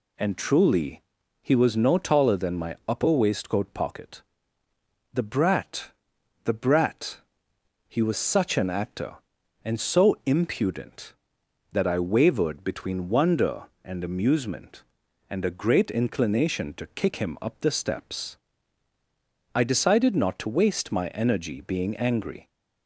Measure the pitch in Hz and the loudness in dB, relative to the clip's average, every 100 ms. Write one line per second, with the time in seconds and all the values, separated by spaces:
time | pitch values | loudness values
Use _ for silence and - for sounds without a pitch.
0 | _ _ 104 92 - 143 185 92 71 - | _ _ -4 -4 0 4 4 4 0 -8
1 | _ _ _ _ - 127 123 110 123 180 | _ _ _ _ 0 4 4 4 2 2
2 | - 147 131 98 90 87 82 - - 120 | 4 4 4 2 0 -2 -6 -6 -6 0
3 | - 156 107 104 - 101 98 - 78 - | 2 4 2 0 -2 -2 -2 -4 -6 -6
4 | - - _ _ _ _ _ _ _ _ | -18 -20 _ _ _ _ _ _ _ _
5 | _ 123 107 131 170 170 - - - _ | _ -6 -4 0 2 2 -2 -14 -14 _
6 | _ _ _ _ - 113 127 151 151 - | _ _ _ _ -4 -2 2 4 2 -4
7 | - - _ _ _ _ _ _ _ - | -14 -14 _ _ _ _ _ _ _ -2
8 | 110 110 - 202 180 - 92 92 107 - | 0 0 0 0 0 0 0 -2 -6 -8
9 | - - _ _ _ _ 110 117 - 175 | -10 -12 _ _ _ _ -8 -6 0 4
10 | 202 - - 151 170 - 98 82 58 - | 4 4 0 0 -2 -2 -2 -2 -14 -18
11 | - _ _ _ _ _ _ 101 90 90 | -20 _ _ _ _ _ _ -2 0 0
12 | 90 113 160 127 82 73 95 - 95 92 | 0 4 4 2 -2 -2 -8 -6 -6 -6
13 | 90 120 170 160 87 57 - _ - 90 | -2 0 2 2 0 -4 -14 _ -10 -8
14 | 85 90 110 151 110 67 - - _ _ | -6 -2 0 0 -4 -10 -14 -20 _ _
15 | _ _ _ 95 92 90 107 143 - 117 | _ _ _ -4 -4 -2 2 2 2 -2
16 | 120 - 113 107 160 - 73 - - - | -2 0 0 2 0 -2 -6 -8 -14 -4
17 | 196 - 92 71 110 _ 156 - - - | -4 -2 -6 -6 -10 _ -4 -2 -6 -6
18 | _ - - - _ _ _ _ _ _ | _ -12 -12 -16 _ _ _ _ _ _
19 | _ _ _ _ _ 123 120 127 175 220 | _ _ _ _ _ -2 0 2 4 4
20 | 254 190 95 - 107 123 214 - - 95 | 4 2 0 -2 -4 0 0 0 -4 -2
21 | 90 - 120 101 82 73 - 90 92 - | -2 -2 0 0 -4 -12 -4 -2 -2 -2
22 | 123 120 87 - _ _ _ _ | -2 -2 -4 -12 _ _ _ _